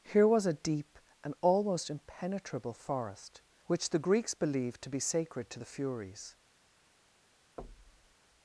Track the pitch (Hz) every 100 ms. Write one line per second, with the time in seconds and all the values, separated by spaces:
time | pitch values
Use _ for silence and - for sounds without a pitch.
0 | - 208 214 226 190 147 170 151 - -
1 | _ _ 147 139 180 190 208 175 - 147
2 | - - 185 196 - 135 120 113 - 135
3 | 110 98 - - _ _ - 175 - 165
4 | 175 214 226 - 160 135 123 - 131 139
5 | - 165 160 131 117 120 117 - 139 120
6 | 98 107 - - _ _ _ _ _ _
7 | _ _ _ _ _ - - - - _
8 | _ _ _ _